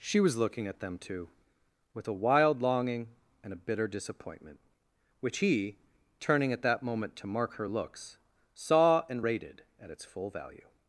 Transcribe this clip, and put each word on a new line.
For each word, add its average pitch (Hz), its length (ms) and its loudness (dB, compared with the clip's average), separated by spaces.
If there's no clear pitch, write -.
She - 160 2
was 180 160 4
looking 113 300 0
at 98 140 -8
them, 92 180 -6
too, 90 320 -8
with - 140 -8
a 113 40 -2
wild 131 480 4
longing 123 500 0
and 101 100 -10
a - 20 -8
bitter 107 320 -2
disappointment, 92 720 -10
which 123 200 -4
he, 104 380 2
turning 143 320 2
at 120 80 -4
that 120 200 2
moment 113 360 -4
to - 100 -12
mark 117 280 -2
her 107 120 -6
looks, - 540 -8
saw 165 560 4
and 120 160 -4
rated 110 400 -4
at 95 120 -16
its - 120 -14
full 98 280 -8
value. 69 360 -14